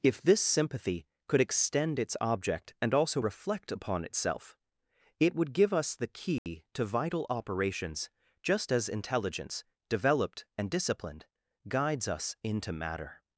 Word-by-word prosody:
If 135 Hz, -2 st, +5 dB
this 195 Hz, +5 st, +7 dB
sympathy 130 Hz, -, +2 dB, 0.2 s
could -, -, +6 dB
extend 150 Hz, -1 st, +3 dB
its 115 Hz, -, -1 dB
object 115 Hz, -4 st, -1 dB
and 115 Hz, -, +2 dB
also 145 Hz, +1 st, +4 dB
reflect 135 Hz, -, -2 dB
upon 90 Hz, -4 st, -3 dB
itself, -, -, -3 dB, 0.6 s
it 165 Hz, +3 st, +5 dB
would 165 Hz, -5 st, 0 dB
give 205 Hz, +2 st, +6 dB
us 160 Hz, -5 st, +1 dB
the 120 Hz, -, -3 dB
key 90 Hz, -, -5 dB
to 120 Hz, -, 0 dB
vital 155 Hz, -, -1 dB
operations 95 Hz, -8 st, -2 dB, 0.3 s
just 195 Hz, 0 st, +1 dB
as 120 Hz, -4 st, +2 dB
intelligence, 105 Hz, -1 st, -3 dB, 0.2 s
developed -, -, +2 dB
and 105 Hz, -1 st, -2 dB
disciplined, 85 Hz, -, -2 dB, 0.4 s
guides 140 Hz, -2 st, +1 dB
us -, -, -2 dB
into 105 Hz, -4 st, -3 dB
matter. 80 Hz, -3 st, -7 dB
120 Hz, 140 wpm, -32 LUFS, 95-155 Hz, 0.6 s, this